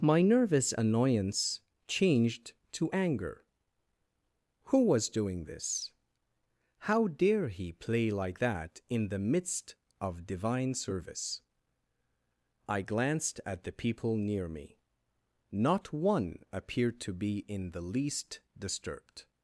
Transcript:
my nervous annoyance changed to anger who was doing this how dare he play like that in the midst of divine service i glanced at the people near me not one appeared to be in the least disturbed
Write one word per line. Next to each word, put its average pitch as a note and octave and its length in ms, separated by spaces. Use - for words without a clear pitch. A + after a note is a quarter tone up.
my D#3 200
nervous G3 520
annoyance A2+ 840
changed A#2+ 640
to - 200
anger D#3 540
who C4 180
was C3 240
doing F#2+ 340
this - 480
how A3 260
dare F3+ 400
he F2 240
play A2+ 380
like F#2+ 280
that F#2+ 540
in A2+ 180
the G2 100
midst C#3+ 560
of E2+ 280
divine A#2 480
service - 680
i G2+ 140
glanced B2+ 680
at F#2+ 160
the - 80
people A2+ 460
near G2+ 320
me D#2 300
not C#3 440
one D#3 580
appeared A#2+ 500
to G2+ 120
be G2+ 340
in F#2+ 240
the F2 100
least B2+ 600
disturbed - 680